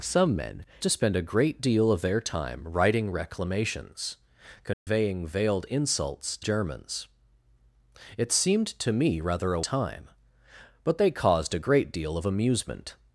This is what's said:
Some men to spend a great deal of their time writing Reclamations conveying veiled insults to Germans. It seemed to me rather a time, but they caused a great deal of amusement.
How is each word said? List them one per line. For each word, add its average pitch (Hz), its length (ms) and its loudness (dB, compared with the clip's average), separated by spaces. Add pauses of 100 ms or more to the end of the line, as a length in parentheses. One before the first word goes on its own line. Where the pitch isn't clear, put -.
Some 170 340 4
men 55 300 -8 (160)
to 190 80 0
spend 104 240 2
a 90 80 2
great 117 380 2
deal 113 320 4
of 92 80 2
their 95 220 0
time 69 440 -6
writing 101 460 2
Reclamations 87 1040 -6 (480)
conveying 101 640 -2
veiled 95 420 0
insults 117 680 -4
to - 140 -6
Germans. 87 680 -4 (1080)
It 120 120 -2
seemed 208 360 2 (120)
to - 140 0
me 110 300 2
rather 87 320 0
a 85 80 0
time, 104 480 -4 (720)
but - 160 0
they 202 140 4
caused 85 420 2
a 87 60 -2
great 123 320 2
deal 80 260 -4
of 95 80 -4
amusement. 101 680 -2 (180)